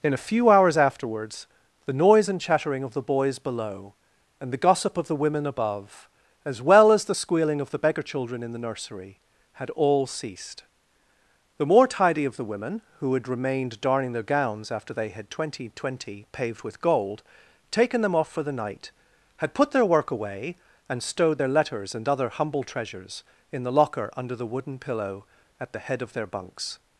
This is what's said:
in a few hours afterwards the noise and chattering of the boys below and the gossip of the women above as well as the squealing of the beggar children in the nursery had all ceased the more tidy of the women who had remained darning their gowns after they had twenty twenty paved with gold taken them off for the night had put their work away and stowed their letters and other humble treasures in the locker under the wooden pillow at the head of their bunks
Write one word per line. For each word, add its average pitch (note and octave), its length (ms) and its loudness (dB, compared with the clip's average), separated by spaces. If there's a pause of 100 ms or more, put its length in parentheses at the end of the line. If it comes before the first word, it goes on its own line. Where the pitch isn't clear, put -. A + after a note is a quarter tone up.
in D3 100 2
a B2+ 40 -2
few A#3 320 2
hours F#3 280 8
afterwards A2 680 0 (400)
the C#3 80 -4
noise F#3+ 340 6
and F#3+ 140 -4
chattering C#3+ 420 0
of C3 100 -8
the C3+ 100 -4
boys C3+ 340 0
below G#2 560 -8 (460)
and B2+ 120 -8
the C3 60 -4
gossip F3+ 400 2
of E3 100 -4
the D#3+ 80 0
women D3 300 0
above G#2+ 640 -4 (340)
as C3 160 -6
well G3+ 320 10
as A3 140 4
the D3 80 -4
squealing D3+ 480 0
of C3+ 120 -6
the - 80 -6
beggar D#3 220 0
children B2 400 -6
in A#2 120 -8
the A#2 60 -10
nursery G2+ 580 -10 (360)
had B2+ 180 -10
all C#3+ 360 2
ceased - 560 -14 (920)
the D3 80 -2
more A3 200 8
tidy E3+ 380 2
of C3 140 -4
the A#2+ 80 -6
women G#2+ 360 -6 (180)
who C3 140 0
had B2 140 -2
remained B2+ 540 -4
darning C3 320 0
their A2+ 100 -4
gowns A2+ 480 -2
after A2 220 -8
they A2 160 -4
had G2+ 240 -12
twenty C#3 380 -8
twenty A2+ 600 -10
paved A#2 320 -6
with - 180 -10
gold A2 440 -2 (480)
taken A#3+ 300 2
them G3 120 0
off D#3+ 140 2
for D#3 160 -6
the C#3+ 80 -4
night A2 400 -8 (460)
had D#3 160 -4
put C#4+ 180 2
their C4 120 4
work E3 280 2
away G#2+ 460 -8 (300)
and B2 140 -4
stowed D#3 380 0
their C#3 100 0
letters C3 480 0
and A2+ 100 -6
other C3+ 220 0
humble D3 360 -2
treasures G#2 600 -10 (260)
in B2+ 140 -6
the B2+ 80 -4
locker C#3+ 460 2
under B2 180 -6
the A#2 100 -6
wooden C3 320 -8
pillow G2+ 460 -6 (340)
at - 140 -12
the A2+ 60 -10
head B2+ 240 -6
of A#2 100 -10
their A2+ 140 -6
bunks - 540 -10 (200)